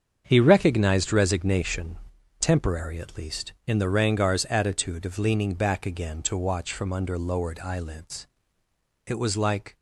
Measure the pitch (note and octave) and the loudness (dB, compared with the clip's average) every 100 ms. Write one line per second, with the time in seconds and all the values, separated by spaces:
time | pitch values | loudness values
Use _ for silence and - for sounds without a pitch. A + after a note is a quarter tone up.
0 | _ _ - B2+ B2 G3 E3 A2+ G2+ F#2+ | _ _ 4 6 8 8 6 4 4 2
1 | - G#2+ F#2+ F#2+ F#2+ F#2+ - - E2 F2 | 2 2 2 2 2 0 0 -6 -8 -12
2 | - _ _ _ - E3 G2+ E2 E2 E2 | -16 _ _ _ 2 2 2 -4 -6 -8
3 | - - D#2 - - - - G#2+ F#2+ G#2 | -10 -12 -10 -10 -12 -12 -2 0 2 2
4 | A2 G#2 F#2+ F#2 - A2+ G2+ F#2 - E2+ | 2 2 2 0 0 0 0 -2 -4 -6
5 | F2+ F2+ G#2+ A2 G2+ F2+ G#2 F#2+ G2 F2 | -8 -2 0 0 -2 0 0 0 -4 -6
6 | E2 D#2+ - F#2+ F#2 F2+ - - G2 F#2 | -6 -6 -4 -2 -2 -4 -6 -6 -4 -2
7 | F#2 F2 F2 F2+ E2+ D2+ F#2 F#2 E2 D#2 | -2 -4 -2 -2 -4 -6 -8 -6 -8 -12
8 | E2+ - - _ _ _ _ _ _ _ | -14 -16 -16 _ _ _ _ _ _ _
9 | - A#2 A#2+ G2+ G#2 G2+ - _ | -8 -4 -2 0 0 0 -6 _